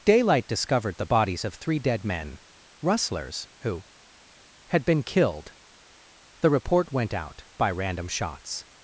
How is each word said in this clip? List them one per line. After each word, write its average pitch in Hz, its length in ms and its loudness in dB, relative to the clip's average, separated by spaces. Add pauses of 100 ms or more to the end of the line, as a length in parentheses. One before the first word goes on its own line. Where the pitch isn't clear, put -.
Daylight 202 440 4
discovered 110 500 -2
the 101 80 -4
bodies 95 400 2
of 107 100 -6
three 156 260 -4
dead 117 240 -2
men, 80 360 -4 (420)
rustlers, 110 680 -2 (120)
who 92 240 -4 (840)
had 160 180 0
been 156 180 2
killed, 92 480 0 (880)
the 160 100 4
report 170 420 2
went 120 220 -2
out, 78 300 -8 (140)
by 110 120 2
random 90 380 -4
shots. - 580 -8 (180)